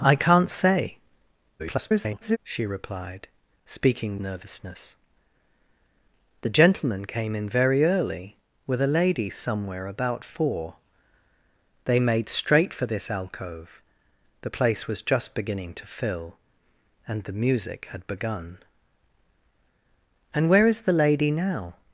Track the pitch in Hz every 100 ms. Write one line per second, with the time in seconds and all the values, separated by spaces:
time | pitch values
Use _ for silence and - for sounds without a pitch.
0 | 139 147 - 175 175 - 185 190 104 -
1 | _ _ _ _ _ _ 80 139 - 214
2 | 110 104 - 226 - - 107 98 - 95
3 | 90 95 - _ _ _ - - 139 117
4 | 107 98 98 92 - - 95 92 - -
5 | _ _ _ _ _ _ _ _ _ _
6 | _ _ _ _ 117 107 175 185 131 98
7 | 98 117 110 107 104 120 131 135 156 190
8 | 110 87 95 _ _ _ - 123 139 156
9 | 180 151 101 - - 104 101 92 95 101
10 | 127 117 - - 156 92 82 - _ _
11 | _ _ _ _ _ _ _ _ - 123
12 | 123 113 110 - - 151 185 - 110 107
13 | - 101 92 - 90 82 82 - _ _
14 | _ _ _ _ 120 - 123 107 - 107
15 | - 127 - - 101 98 87 - - -
16 | 117 87 82 - _ _ _ _ _ _
17 | - 110 98 101 120 123 90 90 - 92
18 | - 95 113 101 85 92 _ _ _ _
19 | _ _ _ _ _ _ _ _ _ _
20 | _ _ _ 151 160 190 226 220 - 175
21 | 151 147 147 151 190 147 87 - _